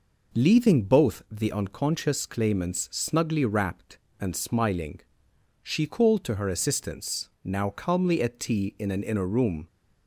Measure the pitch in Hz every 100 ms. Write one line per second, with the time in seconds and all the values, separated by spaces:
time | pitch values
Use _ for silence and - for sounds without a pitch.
0 | _ _ _ 117 143 240 240 147 98 131
1 | 135 - _ 107 107 104 98 - 143 160
2 | - 135 - - 110 104 87 92 - -
3 | - 156 165 160 120 104 95 - _ -
4 | _ _ 95 85 - 117 113 90 78 -
5 | _ _ _ _ _ _ - - 151 -
6 | 226 220 - 101 98 87 - - - 67
7 | - - - _ - 98 101 - - 180
8 | 180 170 120 _ - 110 98 _ 101 95
9 | 101 107 92 113 123 78 85 _ _ _